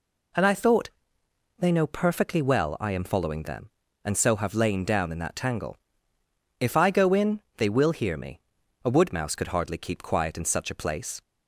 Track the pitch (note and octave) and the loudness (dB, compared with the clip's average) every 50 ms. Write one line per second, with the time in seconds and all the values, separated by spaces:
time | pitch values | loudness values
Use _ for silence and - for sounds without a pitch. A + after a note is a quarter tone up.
0 | _ _ _ _ _ _ _ F3 F#3 G3+ G3 - - A#3 A#3 G#3 - - _ _ | _ _ _ _ _ _ _ 2 4 4 2 4 4 4 4 4 2 -4 _ _
1 | _ _ _ _ _ _ _ _ _ _ _ _ F3 F3 E3+ E3+ D#3 C#3+ - - | _ _ _ _ _ _ _ _ _ _ _ _ 0 2 4 2 2 0 -2 0
2 | - F3 E3+ - G#3+ - - E3+ C#3 B2+ C3+ G#2+ E2 D2+ D#2 - - G#2 F#2+ F2+ | 0 0 2 0 -2 0 0 0 2 2 2 2 2 0 -2 -4 -4 -2 -2 -2
3 | F2+ - - G2 E2 D#2 D2+ D#2+ D2+ D2 C2+ G#1 G2 - _ _ _ _ _ _ | -2 0 0 0 0 -2 -4 -6 -6 -8 -10 -12 -12 -20 _ _ _ _ _ _
4 | _ G2+ G2+ - - B2 A2+ G2+ A2 F#2 - A2 A2+ A2 G2 F#2 F#2 G2 G#2+ G2+ | _ -4 -2 2 2 2 2 2 -2 -4 0 0 0 0 0 0 0 0 0 0
5 | F2+ E2 E2 E2+ E2+ - - - - B2+ A#2+ G2+ E2+ A#1 - _ _ _ _ _ | 0 -2 -4 -6 -6 -6 -6 -4 -4 -4 -4 -4 -6 -10 -12 _ _ _ _ _
6 | _ _ _ _ _ _ _ _ _ _ _ _ B2+ A#2+ - D#3 E3+ G3 F#3+ G3+ | _ _ _ _ _ _ _ _ _ _ _ _ -4 0 4 4 4 4 4 4
7 | F#3+ F#3 F#3+ G3+ G#3 G#3+ G#3+ G#3+ _ _ _ - A2+ G#2 G2+ B2+ C#3+ D#3+ D#3+ - | 4 4 4 4 2 0 -2 -4 _ _ _ -2 0 2 2 2 2 2 0 0
8 | A#2+ F#2+ D#2+ C#2+ B1+ C#2 - _ _ _ _ _ _ _ _ _ _ B2 A#2 D#3 | -2 -2 -2 -4 -8 -12 -14 _ _ _ _ _ _ _ _ _ _ 2 4 4
9 | F#3 - - E2 D#2 D2 - - - - - F2 E2 - E2+ - - - F2+ _ | 4 4 0 -6 -4 -4 -4 -6 -4 -2 -2 -2 -2 -2 -6 -8 -6 -8 -8 _
10 | - - - F2 D#2+ D#2+ - E2+ E2+ - - D#2+ - - D#2 - - F2 D2+ - | -4 -2 0 0 0 -2 -4 -6 -4 -2 -2 -2 -4 -6 -10 -6 -6 -6 -6 -4
11 | - - - - _ _ _ _ _ | -8 -10 -12 -14 _ _ _ _ _